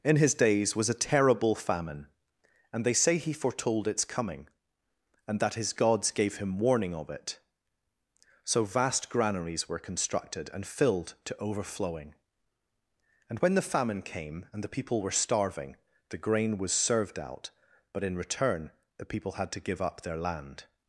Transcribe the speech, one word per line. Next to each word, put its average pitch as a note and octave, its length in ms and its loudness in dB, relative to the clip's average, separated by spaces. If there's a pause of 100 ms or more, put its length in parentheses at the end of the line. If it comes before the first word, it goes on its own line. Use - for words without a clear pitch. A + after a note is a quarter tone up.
In D3+ 120 6
his D3 180 6
days G#2 420 4
was G#2+ 140 2
a - 160 -2
terrible B2+ 480 6
famine, D#2+ 540 -4 (680)
and A#2 100 -2
they A#2+ 100 2
say E3+ 260 4
he D3+ 140 -4
foretold A2+ 540 0
its G#2+ 160 0
coming, D#2+ 440 -6 (800)
and G#2+ 120 -2
that G#2+ 140 0
his A2 200 -4
gods A2+ 360 4
gave G2+ 280 0
him G2 200 -4
warning G#2+ 380 2
of D2+ 160 -8
it. - 260 -10 (1040)
So A#2 200 2
vast B2 480 0
granaries F2+ 580 0
were E2+ 80 -4
constructed - 800 -4
and F#2 100 -8
filled G2 480 0 (120)
to - 120 -8
overflowing, F#2 800 -6 (1120)
and A2+ 80 -6
when F#3 180 4
the F#3 140 2
famine A2+ 320 2
came E2 520 -8
and G#2 100 -6
the - 100 -8
people A#2+ 280 0
were F#2+ 100 -2
starving F2+ 640 0 (320)
the - 100 -8
grain A2 400 0
was F#2 140 -2
served A2 480 0
out, C2+ 320 -12 (400)
but F#2+ 100 -4
in F#2 140 -2
return F2 560 -2 (240)
the - 100 -14
people G2+ 260 -6
had F#2+ 200 -4
to F#2+ 80 -8
give F2+ 220 -4
up F2 200 -4
their E2 160 -6
land. D#2 460 -6 (240)